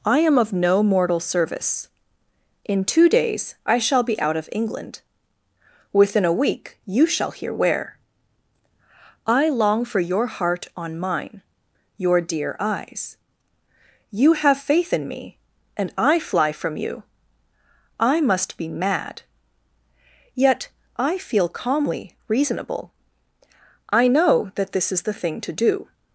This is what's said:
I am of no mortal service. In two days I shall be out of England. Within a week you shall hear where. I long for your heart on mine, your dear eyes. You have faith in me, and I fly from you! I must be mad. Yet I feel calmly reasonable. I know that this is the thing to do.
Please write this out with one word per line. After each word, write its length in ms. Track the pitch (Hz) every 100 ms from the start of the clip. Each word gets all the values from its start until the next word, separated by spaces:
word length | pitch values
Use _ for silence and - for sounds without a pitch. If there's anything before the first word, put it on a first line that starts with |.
I 140 | 214 262
am 200 | 330 277
of 140 | 220
no 280 | 180 175 190
mortal 380 | 208 190 175 170
service. 680 | - 175 165 - - - - _ _ _ _ _ _ _
In 200 | - 196
two 220 | 196 320 330
days 480 | 196 151 - - - -
I 140 | 240
shall 220 | 214 262
be 180 | 233 -
out 180 | 156 156
of 100 | 156
England. 500 | 208 226 - - - _ _ _ _ _ _ _ _ _
Within 320 | 202 202 208
a 80 | 180
week 460 | 175 269 - - _ -
you 200 | 196 311
shall 260 | - 151
hear 220 | - -
where. 440 | 175 180 147 - _ _ _ _ _ _ _ _ _ _ _ - _ -
I 220 | 247 311
long 340 | 247 208 220
for 160 | 240 196
your 280 | 175 190 233
heart 400 | - 175 175 - -
on 220 | 165 160
mine, 440 | 190 170 - 190 _ _ _ _ _ -
your 240 | 180 175
dear 360 | 175 160 143 -
eyes. 580 | 208 180 - - - - _ _ _ _ _ _ _ _ _
You 220 | 202 285
have 240 | 311 294 269
faith 360 | - 320 339
in 160 | 160 143
me, 300 | - 185 _ _ _ _ -
and 140 | 190 -
I 240 | 240 330
fly 320 | - 175 151
from 240 | 151 160 156
you! 280 | - - _ _ _ _ _ _ _ _ _ -
I 220 | 233 320
must 380 | 277 185 - -
be 100 | 165
mad. 540 | 165 190 180 - - _ _ _ _ _ _ _ _ _ _ _
Yet 340 | - 269 254 - _ _ -
I 180 | 269 359
feel 320 | - - 170
calmly 680 | - 240 294 277 147 98 _ _
reasonable. 640 | 233 285 - - - - _ _ _ _ _ _ _ _ _ -
I 180 | 220 247
know 440 | 269 349 165 190 -
that 180 | 190
this 180 | 190 -
is 120 | 180
the 100 | -
thing 260 | 208 170 156
to 140 | -
do. 340 | 165 226 165 - _ _